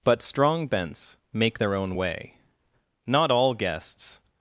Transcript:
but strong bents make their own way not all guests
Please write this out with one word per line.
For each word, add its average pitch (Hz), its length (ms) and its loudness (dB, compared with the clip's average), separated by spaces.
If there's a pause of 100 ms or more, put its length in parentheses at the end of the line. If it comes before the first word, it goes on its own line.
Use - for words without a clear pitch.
but 120 200 4
strong 151 420 2
bents 92 500 -4 (160)
make 110 280 0
their 101 180 0
own 95 220 -2
way 90 400 -4 (720)
not 143 240 2
all 123 240 4
guests - 680 -6 (200)